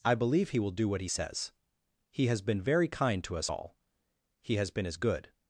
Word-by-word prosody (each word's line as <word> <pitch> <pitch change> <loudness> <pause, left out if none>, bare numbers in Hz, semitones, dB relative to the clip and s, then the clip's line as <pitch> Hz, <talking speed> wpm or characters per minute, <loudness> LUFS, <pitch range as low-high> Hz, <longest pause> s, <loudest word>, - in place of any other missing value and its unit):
"I 120 +1 +6
believe 145 - +3
he 125 - +1
will 100 -2 0
do 110 +4 0
what 100 -2 -1
he 90 - -5
says." - - -2 0.6
"He 135 -3 +1
has 120 -3 +2
been 100 -1 -1
very 165 - +4
kind 125 - +1
to - - -6
us - - -1
all; - - -7 0.6
he 115 - -1
has 100 -3 0
been 100 0 -3
as 85 -2 -5
good!" 85 - -1
110 Hz, 230 wpm, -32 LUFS, 100-130 Hz, 0.6 s, I